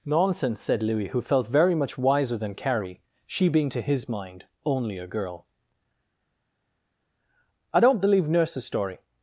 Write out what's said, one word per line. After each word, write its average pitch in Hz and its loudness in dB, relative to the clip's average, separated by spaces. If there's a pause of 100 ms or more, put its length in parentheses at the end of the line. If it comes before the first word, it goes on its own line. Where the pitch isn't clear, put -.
"Nonsense!" 151 0
said 120 0
Louis, 110 0
who 120 -2
felt 131 0
very 156 2
much 147 -2
wiser 135 2
than 104 -4
Carrie, 104 -4 (260)
she - 0
being 147 2
to 127 -4
his 135 0
mind 95 -8 (200)
"only 120 0
a 90 -8
girl;" 92 -6 (2250)
"I 180 6
don't 233 4
believe 196 2
nurse's 160 0
story. 98 -4 (220)